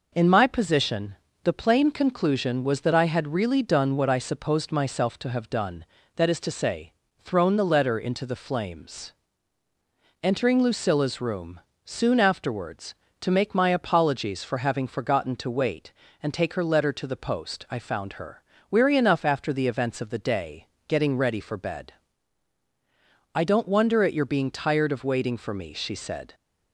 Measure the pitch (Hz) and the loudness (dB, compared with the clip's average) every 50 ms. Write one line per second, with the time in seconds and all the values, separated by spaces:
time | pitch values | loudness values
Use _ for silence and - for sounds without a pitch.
0 | _ _ _ 170 170 175 185 202 254 262 - 254 208 160 165 143 - - 120 101 | _ _ _ 4 4 6 8 6 6 4 2 -2 0 2 2 2 2 0 -4 -6
1 | 104 104 101 _ _ _ _ _ _ 175 170 - - 226 233 262 294 302 285 - | -6 -10 -12 _ _ _ _ _ _ -2 -2 0 2 2 4 6 4 2 2 2
2 | 285 269 254 - - 156 139 123 - 131 120 127 127 135 143 135 - 165 147 160 | 0 0 0 2 0 0 2 2 0 -2 -2 -2 0 -2 -2 0 0 2 4 4
3 | 170 165 156 170 156 147 151 180 214 240 269 269 247 - 175 143 135 135 135 139 | 2 4 0 -2 -2 -2 -2 -2 0 2 0 0 2 2 2 2 4 2 2 0
4 | 139 131 127 127 - - 151 - - 151 151 160 - - 156 151 139 127 - - | 2 2 0 0 0 -4 -8 -6 -2 0 0 0 0 -2 -2 -2 -2 -2 -2 -2
5 | 123 117 - - - 131 120 123 110 _ - 113 104 95 87 82 85 _ _ _ | -2 -2 -2 -6 -8 -6 -6 -6 -6 _ -4 -4 -4 -4 -8 -12 -16 _ _ _
6 | _ _ _ - 165 170 165 - - 170 - - - 117 92 78 80 - _ _ | _ _ _ 0 0 0 0 -2 -4 -8 -6 -2 -2 -2 -2 -4 -10 -18 _ _
7 | _ _ _ _ _ - 180 180 175 185 202 214 202 180 160 147 135 131 113 107 | _ _ _ _ _ -2 2 2 4 4 2 2 2 4 4 2 4 2 0 -2
8 | - 120 123 - 131 123 127 - - - 139 120 107 90 85 78 76 - - - | -2 -4 -6 -6 -6 -8 -8 -10 -6 -6 -4 -4 -4 -6 -8 -14 -16 -18 -18 -18
9 | - - _ _ _ _ _ _ _ _ _ _ _ _ _ _ _ _ _ _ | -18 -18 _ _ _ _ _ _ _ _ _ _ _ _ _ _ _ _ _ _
10 | _ _ _ _ - 185 196 - 240 247 254 254 247 247 220 - - 202 156 143 | _ _ _ _ -2 -2 0 2 2 2 4 4 4 2 0 0 0 2 2 2
11 | 139 127 - - 123 120 107 92 85 82 87 87 _ _ _ _ _ - - - | 2 0 -2 -4 -4 -4 -4 -6 -8 -12 -14 -16 _ _ _ _ _ -16 -4 0
12 | 226 233 254 247 208 190 180 - - 139 113 101 87 78 78 _ - - - _ | 2 2 4 4 4 4 2 0 -4 -6 -6 -6 -8 -10 -12 _ -18 -18 -18 _
13 | _ _ _ _ - 185 185 190 208 208 - 190 185 180 180 175 - - 185 170 | _ _ _ _ -2 2 2 2 2 2 2 2 2 2 2 0 0 2 4 4
14 | 170 156 139 131 - 104 95 - - - 135 123 120 143 131 139 131 120 - 139 | 4 4 0 -2 -4 -6 -6 -8 -6 -6 -6 -2 0 -2 0 0 -4 -4 -6 -6
15 | 120 143 139 135 - 127 127 - - 131 120 135 135 113 85 78 _ - _ _ | -2 0 0 0 0 -2 -8 -6 -6 -6 -2 0 -2 -2 -2 -6 _ -20 _ _
16 | - - _ _ - 151 139 - 170 160 - 185 170 165 160 151 147 147 135 - | -20 -20 _ _ -8 -6 -2 -2 -2 -2 0 -4 -2 2 2 2 2 2 -4 -4
17 | - 131 131 - - - 117 85 78 - - - - _ 127 120 - - 120 104 | -8 -8 -8 -8 -4 -4 -4 -4 -4 -10 -14 -14 -10 _ -10 -10 -6 -4 -4 -4
18 | 98 98 - - 85 76 - - _ _ _ - _ _ 190 214 254 277 294 269 | -4 -8 -10 -12 -14 -14 -14 -20 _ _ _ -20 _ _ 2 4 4 4 4 4
19 | 247 214 170 - - 151 143 - - - 139 135 131 123 110 131 123 117 - - | 4 4 4 4 2 0 0 0 -2 -4 -2 0 0 0 0 0 -2 -2 -2 -8
20 | 120 107 120 110 _ 131 117 101 87 80 76 82 _ _ _ _ _ - 156 151 | -8 -6 -6 -6 _ -2 -2 -2 -4 -8 -14 -18 _ _ _ _ _ -2 0 0
21 | 151 143 135 127 135 123 113 104 - - 113 92 - 98 82 71 65 - _ _ | 2 2 2 2 0 0 0 -4 -6 -6 -10 -6 -6 -8 -8 -8 -12 -16 _ _
22 | _ _ _ _ _ _ _ _ _ _ _ _ _ _ _ _ _ _ _ _ | _ _ _ _ _ _ _ _ _ _ _ _ _ _ _ _ _ _ _ _
23 | _ _ _ _ _ _ _ 160 165 160 202 226 - 180 196 208 220 226 226 226 | _ _ _ _ _ _ _ -2 2 4 2 2 2 2 2 2 4 4 4 4
24 | 202 160 - 151 147 123 151 139 135 131 - - - 156 151 151 151 147 143 117 | 2 2 2 0 0 0 0 0 0 -2 -4 -4 -2 0 2 2 2 0 -2 -2
25 | - 135 131 131 117 123 120 113 - - 104 98 85 78 73 - - - 104 - | -2 0 0 0 0 -2 -4 -4 -6 -8 -8 -8 -8 -10 -10 -10 -8 -8 -8 -8
26 | - - 87 71 67 - - _ _ _ _ _ _ _ | -8 -8 -8 -8 -10 -16 -20 _ _ _ _ _ _ _